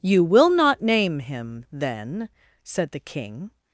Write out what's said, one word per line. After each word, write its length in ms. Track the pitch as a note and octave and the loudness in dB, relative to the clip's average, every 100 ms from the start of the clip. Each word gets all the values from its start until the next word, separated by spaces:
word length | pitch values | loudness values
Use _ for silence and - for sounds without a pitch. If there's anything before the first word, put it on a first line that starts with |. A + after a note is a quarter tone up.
"You 200 | F#3+ G3 | 4 4
will 260 | E3 G#3+ E4+ | 6 6 6
not 320 | F4 D4 - | 6 2 2
name 380 | A3 A3+ F#3+ D3 | 0 0 0 -4
him, 460 | B2 C3 A#2 A#2 - | -8 -10 -10 -14 -14
then?" 560 | C#3+ C#3 A2 A2+ F#3+ A3+ _ _ _ | -6 -6 -6 -8 -10 -10 _ _ _
said 280 | - - D#3+ | -8 -6 -4
the 120 | C#3+ | -8
king. 480 | - - G#2 A2 G3 _ _ | -10 -10 -10 -12 -14 _ _